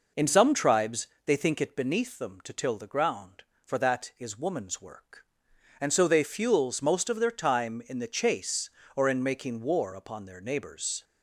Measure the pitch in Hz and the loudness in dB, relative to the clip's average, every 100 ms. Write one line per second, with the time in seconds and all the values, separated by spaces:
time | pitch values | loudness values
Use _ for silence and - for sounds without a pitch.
0 | _ - 147 190 254 294 151 110 110 117 | _ -2 4 6 6 6 4 4 2 -4
1 | - _ - 143 170 151 139 - 127 185 | -10 _ 0 2 2 0 -2 -2 0 -2
2 | 247 - 107 95 - - 139 107 104 139 | -4 -8 -10 -10 -12 -4 -4 -4 -4 0
3 | 160 110 92 - _ _ - 127 127 123 | 0 -2 -14 -20 _ _ -6 0 2 2
4 | - _ 120 104 170 160 92 - 92 - | -6 _ -12 -6 -4 -4 -8 -10 -12 -20
5 | _ - _ _ _ _ _ - 143 165 | _ -20 _ _ _ _ _ -8 -2 2
6 | 175 160 143 - 233 196 127 - 143 180 | 6 4 2 -2 2 2 2 0 0 0
7 | - 220 233 233 156 123 117 117 117 131 | -2 -2 -2 0 0 0 -2 -8 -8 -8
8 | 117 - 233 117 - - - _ - - | -6 0 0 0 -4 -6 -8 _ -10 0
9 | 135 131 131 131 135 117 120 175 98 95 | 2 2 0 -2 -6 -6 -2 0 -2 -6
10 | - 110 95 92 104 143 82 76 - - | -12 -12 -12 -12 -6 -6 -6 -8 -8 -8
11 | _ _ | _ _